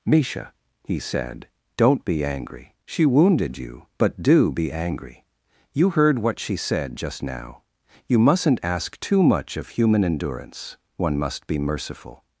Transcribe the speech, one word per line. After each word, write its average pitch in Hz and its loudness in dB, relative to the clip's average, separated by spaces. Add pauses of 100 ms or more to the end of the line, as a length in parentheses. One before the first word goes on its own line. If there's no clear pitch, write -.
"Misha," 135 0 (300)
he 85 -4
said, 62 -6 (300)
"don't 123 4
be 78 -2
angry. 64 -8 (120)
She - 0
wounded 131 4
you, 60 -12 (100)
but 95 0
do 127 4
be 76 -2
angry. 78 -6 (500)
You 175 2
heard 151 4
what 110 -2
she - -4
said 73 -4
just - -8
now? 60 -10 (460)
You 120 4
mustn't 139 4
ask 87 -6
too 196 2
much 98 2
of 76 -8
human 110 2
endurance, 69 -4 (200)
one 78 0
must 71 -6
be 78 -2
merciful." 71 -6 (160)